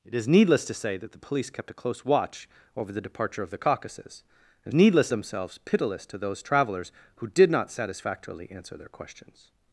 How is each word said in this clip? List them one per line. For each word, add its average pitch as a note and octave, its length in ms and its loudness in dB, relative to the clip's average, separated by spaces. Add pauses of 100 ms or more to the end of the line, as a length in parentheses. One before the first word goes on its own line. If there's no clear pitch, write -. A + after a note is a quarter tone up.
It G#2 120 -10
is A#2 120 -2
needless E3 380 6
to - 80 -8
say G2+ 240 -6
that - 140 -14
the - 80 -20
police C#3+ 300 -6
kept - 200 -12
a - 60 -16
close - 280 -8
watch B2 460 -2 (260)
over G2+ 160 -8
the G2+ 140 -8
departure - 380 -6
of F2 80 -10
the G2+ 60 -12
Caucasus, - 680 -6 (420)
and G#2 80 -8
needless E3 380 6
themselves G2+ 480 -6
pitiless A2+ 480 -4
to G#2 100 -14
those G2 260 -6
travelers G#2+ 480 0 (240)
who A2+ 120 -10
did F3+ 220 6
not D3 220 -2
satisfactorily F#2+ 800 -8
answer F#2 260 -14
their D2+ 100 -18
questions. - 640 -20 (220)